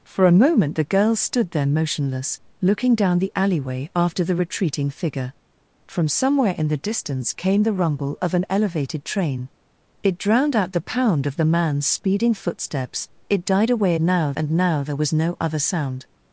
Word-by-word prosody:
For 190 - +1
a 180 - +7
moment 190 - +5
the 155 - +1
girl 200 +8 +2
stood 225 -3 0
there 150 -4 0
motionless, 140 -3 -1 0.2
looking 210 +6 +3
down 185 -5 +2
the 190 +2 -2
alleyway 145 -8 -1
after 175 +1 +1
the 180 +1 -1
retreating 165 -5 -1
figure. 135 -4 -5 0.5
From 165 -3 -1
somewhere 260 - +2
in 155 - 0
the 150 0 0
distance 140 - -3
came 195 +3 +1
the 220 0 +1
rumble 150 -6 -2
of 180 -1 -1
an 180 0 +1
elevated 165 -8 -2
train. 135 -10 -3 0.5
It 195 -3 +1
drowned 240 +9 +2
out 190 -4 0
the 175 - 0
pound 200 - 0
of 140 - -5
the 160 - +2
man's 160 -3 +1
speeding 200 +9 +2
footsteps; 155 - -5 0.2
it 195 -3 0
died 200 +4 +2
away 205 -8 +2
now 165 -3 +2
and 155 -1 -2
now 165 -3 +2
there 145 0 -5
was 150 -1 0
no 160 +2 0
other 160 -2 -1
sound. 140 -5 -2
175 Hz, 180 wpm, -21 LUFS, 145-195 Hz, 0.5 s, a